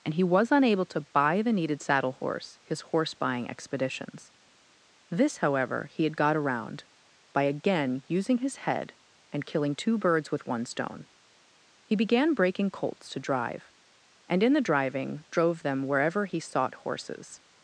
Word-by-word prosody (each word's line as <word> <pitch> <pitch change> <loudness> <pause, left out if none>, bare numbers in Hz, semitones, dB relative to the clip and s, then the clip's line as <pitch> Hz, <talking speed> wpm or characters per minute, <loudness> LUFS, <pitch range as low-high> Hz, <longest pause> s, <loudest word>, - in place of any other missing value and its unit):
And 155 - -3
he 185 - +3
was 190 +5 +4
unable 235 -10 +6
to 160 - -4
buy 150 +6 +3
the 235 +1 +2
needed 160 -7 -1
saddle 135 -2 +2
horse - - -7
his 160 -2 -5
horse 160 -2 -1
buying 120 -2 -3
expeditions. 135 -2 -6 0.8
This, 270 - +2
however, 140 -2 0
he 165 - -1
had 155 0 -2
got 150 +1 +4
around 135 -7 -3 0.5
by 140 - +3
again 140 -2 +1
using 195 +9 +1
his 275 +1 -3
head - - -3 0.4
and 145 -1 -5
killing 145 -3 -1
two 225 +10 0
birds 165 -7 +2
with 150 - -4
one 120 -1 -3
stone. - - -7 0.8
He 215 - +1
began 240 +9 +4
breaking 190 -2 +2
colts - - -7
to - - -7
drive, - - -3 0.6
and 180 +3 +2
in 250 +5 +6
the 305 - +5
driving 140 - -1
drove 170 -1 +1
them 135 -1 -1
wherever 155 +9 +2
he 175 -3 -4
sought - - -2
horses. - - -9
160 Hz, 165 wpm, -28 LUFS, 140-200 Hz, 0.8 s, unable